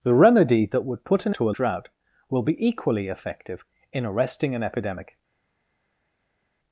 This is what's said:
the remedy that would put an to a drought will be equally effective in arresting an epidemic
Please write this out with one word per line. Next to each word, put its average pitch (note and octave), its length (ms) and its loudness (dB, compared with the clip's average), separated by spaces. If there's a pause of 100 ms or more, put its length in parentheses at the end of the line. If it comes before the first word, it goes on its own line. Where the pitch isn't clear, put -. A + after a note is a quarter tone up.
the B2 120 2
remedy C#3 520 6
that A2+ 180 -2
would - 180 -8
put - 220 -2
an G3+ 80 0
to A2 160 0
a - 20 -2
drought G2+ 380 -4 (400)
will B2+ 120 0
be - 140 -2 (100)
equally A#2+ 420 -2
effective - 560 -10 (300)
in B2+ 120 -4
arresting B2+ 500 -2
an A#2 80 -4
epidemic G2+ 540 -8 (1500)